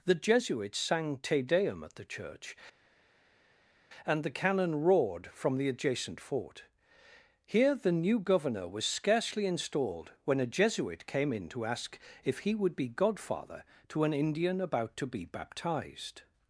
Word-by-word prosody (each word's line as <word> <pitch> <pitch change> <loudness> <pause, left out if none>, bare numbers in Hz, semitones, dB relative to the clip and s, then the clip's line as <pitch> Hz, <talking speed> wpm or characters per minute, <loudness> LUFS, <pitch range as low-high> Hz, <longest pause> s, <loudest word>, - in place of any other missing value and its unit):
The 185 - +6
Jesuits 175 - +2
sang 155 -5 0
Te 145 +1 +1
Deum 125 - +2
at 80 - -16
the - - -15
church, - - -11 1.5
and 155 0 +1
the 165 - -1
cannon 185 -3 +2
roared 150 - +4
from 145 -4 -1
the 135 +1 0
adjacent 130 0 -2
fort. 415 0 -6 0.8
Here 265 +7 +5
the 195 -8 +1
new 180 +8 +3
governor 150 - +1
was 105 +3 -3
scarcely 215 -1 +2
installed, 135 - -2
when 135 -2 +2
a 125 - 0
Jesuit 200 - +1
came 140 -1 0
in 95 -7 -5
to 120 -3 -5
ask 120 0 -5 0.2
if 130 -1 -1
he 205 +2 0
would 185 -5 +1
be 140 -4 -3
godfather 195 - -2 0.2
to 155 0 +1
an 155 0 +2
Indian 165 +6 0
about 115 -10 -2
to 140 - -3
be 115 -9 -8
baptized. - - -6
155 Hz, 155 wpm, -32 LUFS, 125-190 Hz, 1.5 s, The